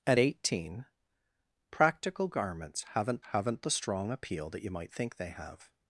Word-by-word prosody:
At 130 Hz, -2 st, +8 dB
eighteen, 120 Hz, -, +3 dB, 0.8 s
practical 165 Hz, +5 st, +4 dB
garments 85 Hz, -, -3 dB
haven't 120 Hz, +2 st, 0 dB
haven't 115 Hz, +5 st, 0 dB
the 155 Hz, -, -1 dB
strong 100 Hz, -6 st, +1 dB
appeal 80 Hz, -11 st, -5 dB
that -, -, -8 dB
you 105 Hz, -, -4 dB
might 85 Hz, -2 st, -8 dB
think 120 Hz, -1 st, -4 dB
they 90 Hz, -1 st, -6 dB
have." 85 Hz, -, -13 dB
110 Hz, 155 wpm, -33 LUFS, 90-135 Hz, 0.8 s, At